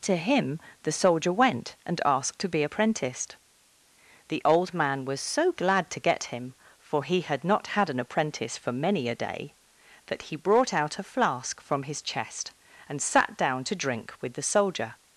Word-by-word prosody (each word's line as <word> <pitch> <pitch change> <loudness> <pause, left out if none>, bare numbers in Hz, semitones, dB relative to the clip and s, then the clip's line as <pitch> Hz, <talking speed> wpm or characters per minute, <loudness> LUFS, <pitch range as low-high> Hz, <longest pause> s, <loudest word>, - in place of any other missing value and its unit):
To 190 - +2
him 180 - +1 0.2
the 155 - -1
soldier 175 0 +4
went 255 +6 +3
and 175 - -3
asked 135 -2 +2
to 200 - -2
be 160 -4 +1
apprenticed. 150 - -1 0.9
The - - -3
old 175 +4 +5
man 135 -5 0
was 135 0 -4
so 330 +5 +2
glad 190 - +2
to - - -6
get 170 - +2
him, 125 +2 -9 0.2
for 150 -2 -2
he 180 +3 +1
had 150 -2 -3
not 205 +4 +2
had 205 -4 +2
an 125 -3 -2
apprentice 130 -3 -2
for 125 - -5
many 140 0 0
a 115 - -2
day, - - -7 0.5
that - - -6
he 155 - -8
brought 225 - +4
out 150 +2 0
a 200 - -6
flask 220 - -1
from 140 -2 -2
his 150 -1 -6
chest - - -5 0.3
and - - -6
sat - - +4
down 130 0 0
to 210 - -2
drink 135 -9 -4
with 120 - -6
the 150 - -8
soldier. 155 - +1
155 Hz, 185 wpm, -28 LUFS, 135-195 Hz, 0.9 s, old